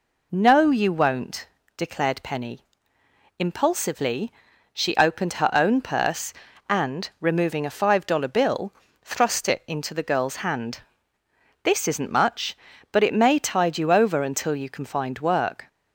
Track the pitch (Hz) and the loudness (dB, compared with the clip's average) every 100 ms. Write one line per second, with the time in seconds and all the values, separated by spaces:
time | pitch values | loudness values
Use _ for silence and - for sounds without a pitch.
0 | _ _ _ 180 226 277 311 247 202 160 | _ _ _ 2 6 8 6 4 2 4
1 | 143 131 - - - _ _ - 170 - | 2 2 -6 -12 -16 _ _ -8 -8 -2
2 | 139 131 - 135 117 117 _ _ _ _ | -2 -2 -6 -8 -8 -12 _ _ _ _
3 | _ _ _ _ 180 - 302 349 - - | _ _ _ _ -4 0 -2 0 -6 -2
4 | 135 120 226 _ _ _ _ - - - | -4 -2 -6 _ _ _ _ -6 -2 2
5 | 160 - 180 - 156 - 170 254 - 127 | 2 2 -6 0 0 2 2 0 -2 -2
6 | 131 170 - - - - - 202 135 143 | -2 -2 -10 -14 -20 -20 -4 -2 -2 -6
7 | - _ 165 170 170 156 147 - 202 202 | -10 _ -2 0 0 -2 -6 -2 2 2
8 | - 160 135 214 254 131 196 _ _ _ | 0 -2 0 0 0 -2 -6 _ _ _
9 | - - 240 - - - - 156 - 156 | -16 0 0 0 -2 -4 -4 -8 -6 -8
10 | 156 139 131 - - 135 117 - _ _ | -2 -2 -2 -4 -4 -4 -6 -10 _ _
11 | _ _ _ _ _ _ - 415 - 156 | _ _ _ _ _ _ -2 0 -2 -4
12 | 139 127 202 - - - - - _ 208 | -2 2 2 0 -10 -10 -20 -20 _ 2
13 | 214 214 240 294 - 190 175 - 160 185 | 2 4 4 4 0 0 0 0 4 4
14 | 220 156 139 135 160 147 135 - 135 143 | 4 2 -2 -2 -4 -4 -6 -10 -6 -4
15 | 131 131 156 180 117 - - _ _ | -4 -2 0 0 0 -6 -20 _ _